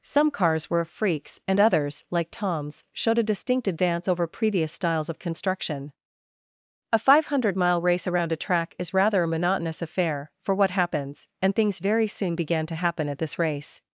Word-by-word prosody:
Some 295 +1 +3
cars 160 - +1
were 170 0 +2
"freaks" 165 -3 -3
and 190 +1 +2
others, 150 -9 +3
like 170 -1 -1
Tom's, 165 -9 -4
showed 225 0 +2
a - - +3
distinct 225 +3 -1
advance 175 -1 0
over 175 -2 +2
previous 175 -3 -1
styles 165 -3 -1
of 165 - -6
construction. 165 -5 -3 1.0
A 225 - +4
five 285 +6 +6
hundred 250 -10 +1
mile 180 -2 +3
race 180 +1 +1
around 175 -2 0
a 165 - 0
track 170 +1 -1
is 180 +1 -3
rather 195 -1 +4
a - - -1
monotonous 165 0 -1
affair, 160 -3 -2
for 195 - 0
what 195 -1 +3
happens, 155 -7 -2
and 190 +1 +3
things 210 -4 +1
very 215 +4 +2
soon 190 -4 -2
began 165 -1 -1
to 165 - -5
happen 165 -3 -1
at 140 - -5
this 160 -2 -2
race. 150 -4 -2
175 Hz, 185 wpm, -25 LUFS, 160-195 Hz, 1.0 s, five